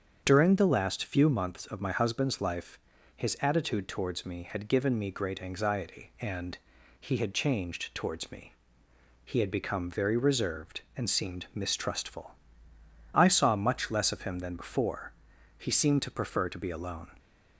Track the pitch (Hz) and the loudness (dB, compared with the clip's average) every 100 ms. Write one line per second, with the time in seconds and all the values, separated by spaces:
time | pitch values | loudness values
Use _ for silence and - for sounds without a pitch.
0 | _ _ - 139 175 190 196 113 95 - | _ _ 4 6 8 6 4 4 2 -4
1 | - 139 156 117 90 87 - 98 98 - | -2 4 4 4 -2 -6 -12 -6 -4 0
2 | 117 113 135 - 95 87 - - _ _ | 0 2 -2 0 -2 -2 -8 -20 _ _
3 | _ - 117 - 143 160 - 107 92 - | _ -6 -4 0 0 0 0 -4 -4 -4
4 | 92 85 92 87 87 104 104 131 139 117 | -4 -4 -8 -10 -8 -8 0 2 2 0
5 | 101 - 98 95 92 92 107 101 90 - | -2 -4 -4 -4 -8 -2 0 0 -4 -12
6 | - - 113 90 90 - _ _ - _ | -20 -8 -6 -4 -6 -10 _ _ -20 _
7 | - 120 104 - 147 117 90 - - - | -4 -2 0 0 0 0 -2 -6 -8 -6
8 | 95 82 - - - _ _ _ _ _ | -6 -6 -10 -12 -16 _ _ _ _ _
9 | _ _ - 127 101 98 - 98 87 87 | _ _ -2 0 2 -2 -2 -4 -2 0
10 | 101 117 139 127 95 80 - - _ - | 2 4 4 2 0 -2 -10 -16 _ -6
11 | 113 - 98 90 - 107 98 - - - | -2 -2 -2 -8 -8 -6 -4 -2 -2 -4
12 | - - - - - - - - - - | -8 -12 -14 -20 -20 -20 -20 -20 -20 -20
13 | - 143 180 - 131 104 107 127 - 110 | -2 4 6 6 4 4 2 0 -2 0
14 | - 101 - 90 90 87 - - 95 - | 0 -2 -6 -4 -6 -8 -4 -2 -2 -4
15 | - - - - - _ - - 147 143 | -12 -18 -20 -20 -20 _ 0 2 4 4
16 | - - 104 110 90 87 90 82 90 82 | 0 -6 -4 -2 -2 -2 -6 -6 -6 -8
17 | 85 - _ _ _ | -12 -18 _ _ _